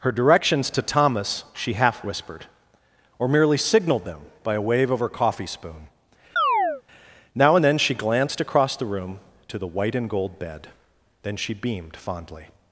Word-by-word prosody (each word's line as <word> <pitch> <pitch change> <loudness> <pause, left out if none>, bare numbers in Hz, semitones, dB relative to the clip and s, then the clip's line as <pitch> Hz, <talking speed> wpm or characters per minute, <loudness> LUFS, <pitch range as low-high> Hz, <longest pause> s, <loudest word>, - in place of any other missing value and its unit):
Her 130 - +1
directions 130 +3 +4
to - - 0
Thomas, 135 -9 +1
she - - -4
half - - +1
whispered, - - -9 0.7
or 125 - 0
merely 150 +1 +4
signaled 170 +4 +2
them 85 -6 -12 0.2
by 110 -1 -1
a 105 - -2
wave 120 +5 +2
of 130 -1 0
her 120 -1 -1
coffee - - -1
spoon. 80 -2 -12 1.5
Now 145 +7 +6
and 180 -4 +5
then 145 +2 +4
she 145 -2 +3
glanced 120 +5 -1
across 145 -4 +1
the - - -5
room 95 -3 -7 0.3
to 115 - -8
the 95 - -7
white 100 +6 -3
and 120 -3 -3
gold 95 -2 -4
bed. 80 -4 -12 0.5
Then 100 0 -7
she 110 +3 -4
beamed 100 -8 -7
fondly. 85 -4 -11
115 Hz, 170 wpm, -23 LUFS, 95-135 Hz, 1.5 s, Now